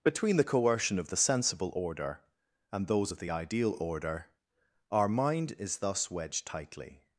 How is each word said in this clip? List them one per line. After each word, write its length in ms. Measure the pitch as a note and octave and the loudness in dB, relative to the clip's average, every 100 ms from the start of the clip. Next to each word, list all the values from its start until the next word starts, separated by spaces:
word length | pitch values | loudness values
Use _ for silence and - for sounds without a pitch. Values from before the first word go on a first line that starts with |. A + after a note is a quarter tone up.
Between 340 | D#3+ - G#3+ F3+ | 2 2 2 4
the 60 | |
coercion 540 | C#3 C3 A#2 A2+ - F#2+ | 4 4 4 4 2 0
of 120 | E2+ | -2
the 60 | |
sensible 560 | F#2 - C3 A#2+ E2+ F#2 | 0 2 2 0 -2 -4
order 480 | F#2 F2 D2+ C#2+ C#2+ _ _ _ _ _ | -2 -4 -4 -6 -6 _ _ _ _ _
and 160 | G2+ F#2+ | -4 2
those 240 | G#2 G2+ | 2 2
of 80 | F2+ | -4
the 140 | E2+ | -4
ideal 480 | E2 E2 A2+ A2+ - | -4 -2 0 2 0
order, 480 | E2 D#2+ D#2+ D#2+ - _ _ _ _ _ _ | -4 -2 -4 -4 -8 _ _ _ _ _ _
our 160 | G#2+ G2+ | 2 2
mind 460 | A2+ C#3+ D#3+ D#3+ - | 2 2 0 -4 -6
is 200 | G2 - | -6 -2
thus 340 | G2 F#2+ - | -2 -2 -4
wedged 340 | F2 D#2+ - | -4 -4 -6
tightly. 600 | - D#2+ D2 - C2 C#2 _ | -6 -10 -10 -12 -14 -16 _